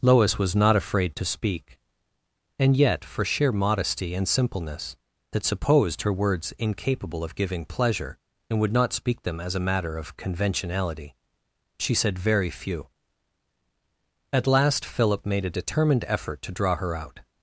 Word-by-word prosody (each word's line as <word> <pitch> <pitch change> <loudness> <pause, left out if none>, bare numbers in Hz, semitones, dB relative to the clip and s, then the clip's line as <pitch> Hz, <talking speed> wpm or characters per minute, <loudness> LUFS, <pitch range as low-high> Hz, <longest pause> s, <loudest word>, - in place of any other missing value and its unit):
Lois 125 -6 +6
was 95 -1 0
not 105 +1 +6
afraid 95 -5 0
to - - -4
speak; 90 -4 -3 0.8
and 135 0 +5
yet, 140 -1 +3
for 110 - -3
sheer 135 +7 +2
modesty 100 -4 0
and 95 0 -2
simpleness, 95 - -1 0.4
that - - -2
supposed - - +3
her 105 - +1
words 95 -3 -1
incapable 110 -6 -3
of 80 0 -7
giving 95 -4 -3
pleasure 115 +3 -1 0.3
and 110 - 0
would 105 0 +1
not 125 0 +3
speak 120 -2 -1
them 85 -2 -5
as 90 +1 -4
a 95 -1 -2
matter 95 -4 -1
of 80 -2 -10
conventionality, 90 -6 -3 0.6
she - - 0
said 95 -3 +2
very 95 -1 +2
few. - - -7 1.5
At 130 -1 +2
last 135 +2 +4
Philip 105 -4 0
made 100 -1 -1
a 90 - -2
determined 145 - +1
effort - - -4
to 95 - -7
draw 90 -1 +1
her 90 -3 -3
out. 80 -5 -10
100 Hz, 160 wpm, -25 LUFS, 90-110 Hz, 1.5 s, Lois